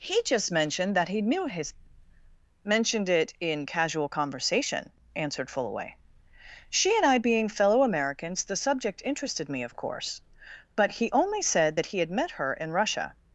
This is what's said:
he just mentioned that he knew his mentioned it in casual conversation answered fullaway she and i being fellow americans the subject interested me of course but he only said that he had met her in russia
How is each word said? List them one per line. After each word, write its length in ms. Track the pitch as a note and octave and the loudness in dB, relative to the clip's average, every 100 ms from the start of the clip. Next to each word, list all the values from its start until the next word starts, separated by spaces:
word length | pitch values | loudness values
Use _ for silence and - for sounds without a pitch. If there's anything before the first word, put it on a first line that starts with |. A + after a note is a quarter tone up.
he 200 | - G4+ | 0 0
just 280 | A#4 A#3 - | 2 0 2
mentioned 440 | E3 D3+ - F#3 | 2 2 0 2
that 140 | F#3 E3+ | 2 2
he 120 | G#3 | 0
knew 240 | G#3+ F4 | 2 0
his 300 | E4+ F3 D3 - - - - - - - _ _ | 0 -4 -8 -10 -20 -20 -20 -20 -20 -20 _ _
mentioned 440 | G3+ G#3+ A3+ A3+ F#3 | 0 2 2 0 2
it 280 | E3+ D#3+ - | 2 2 -2
in 280 | E3 D3+ C#3 | -4 -2 -2
casual 420 | E3+ E3 D#3+ C#3+ | 0 0 0 -2
conversation 840 | D3+ C#3+ C3 - G#3 D4 D#2 - _ _ | 0 -2 -2 0 0 0 -6 -8 _ _
answered 360 | - D3+ - B2+ | -6 -6 -6 -6
fullaway 460 | - A#2 G#2 G2+ - _ - _ - - - - | -6 -4 -6 -10 -16 _ -20 _ -20 -20 -20 -6
she 260 | - F#4 A4+ | 0 2 4
and 100 | D#4 | 6
i 120 | B3+ | 4
being 320 | A#3 A3+ A3 | 4 2 0
fellow 340 | - G3+ A#3 | 2 4 6
americans 640 | C4+ D#3+ C#3 C#3 E3 F3+ - | 4 2 -2 -4 -8 -6 -6
the 100 | F#3+ | -2
subject 460 | C4+ C#4 A3 - | 0 0 -2 -4
interested 460 | B3+ C#4+ C4+ - D3 | -6 -4 -6 -6 -4
me 120 | C3+ | -4
of 140 | A#2+ - | -6 -6
course 460 | - - - - _ - - - _ - | -8 -6 -8 -10 _ -20 -20 -20 _ 0
but 140 | G3+ | 0
he 200 | - A#3 | 2 0
only 320 | B3+ F#4+ G#4 | 2 2 -2
said 360 | - F#3 D#3 D#3 | 0 2 2 0
that 100 | D#3 | -2
he 140 | G3 | -2
had 100 | E3 | -2
met 220 | G3 E4+ | -2 -4
her 200 | - C3+ | -4 -4
in 200 | - D#3+ | -4 -2
russia 420 | E3+ G#3 - D2 - _ | 0 0 -2 -6 -10 _